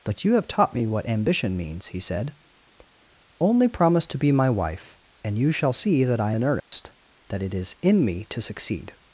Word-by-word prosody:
"But 105 - -5
you 215 - +4
have 235 -4 +2
taught 205 - +2
me 120 -2 -1
what 110 0 -3
ambition 110 - 0
means," 85 +2 -8
he 90 - -9
said. 95 - -3 1.1
"Only 235 +9 +4
promise 170 -6 +3
to 155 - -6
be 145 0 +3
my 135 -1 +4
wife 90 -10 -4 0.3
and 105 0 -3
you 145 +6 +2
shall 140 -5 0
see 145 - +3
that 120 -3 0
I 105 +1 -1
in 115 +2 -1
earnest, 140 -2 -3 0.4
that 100 -1 -5
it 95 0 -5
is 95 0 -3
in 190 -3 +4
me 95 +2 -5
to 120 - -5
succeed." 110 - -1
120 Hz, 205 wpm, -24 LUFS, 100-160 Hz, 1.1 s, you